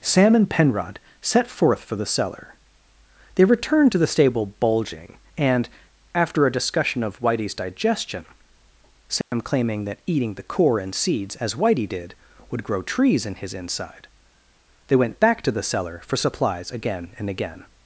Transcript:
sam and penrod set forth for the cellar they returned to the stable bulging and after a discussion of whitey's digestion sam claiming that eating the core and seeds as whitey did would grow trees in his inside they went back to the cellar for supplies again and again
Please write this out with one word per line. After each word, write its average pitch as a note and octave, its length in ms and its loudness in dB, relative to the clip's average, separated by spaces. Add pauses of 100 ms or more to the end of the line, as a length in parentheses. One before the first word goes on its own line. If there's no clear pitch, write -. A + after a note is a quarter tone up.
sam G#3 320 6
and A3 140 4
penrod G#2 500 0 (220)
set - 240 2
forth - 360 2
for - 140 -8
the G2+ 120 -4
cellar - 480 -6 (800)
they F#3 100 8
returned B3 460 4
to F#3 80 0
the D#3+ 80 4
stable A#2+ 400 2
bulging G2+ 720 -2 (180)
and B2+ 320 0 (460)
after D#3+ 320 2
a B2+ 40 2
discussion B2+ 520 -2
of G#2 160 -6
whitey's A2+ 340 -2
digestion G#2+ 720 -4 (840)
sam - 340 -4
claiming A2+ 440 -2
that G2+ 220 -8
eating B2+ 260 -2
the - 100 -14
core C3+ 360 2
and F#2+ 160 -8
seeds G#2 400 -4
as G#2+ 180 -4
whitey D3+ 340 0
did F2+ 280 -10 (340)
would A#2 140 -6
grow G2 180 -2
trees F#3+ 460 2
in F#2+ 80 -6
his F#2 180 -10
inside - 540 -10 (800)
they C3+ 80 4
went B2+ 240 2
back A3+ 240 2
to C3 80 0
the G#2 100 -4
cellar F2 420 -4
for - 120 -4
supplies G#2 560 -4
again G2 480 -8
and G2+ 100 -4
again F#2 360 -8 (200)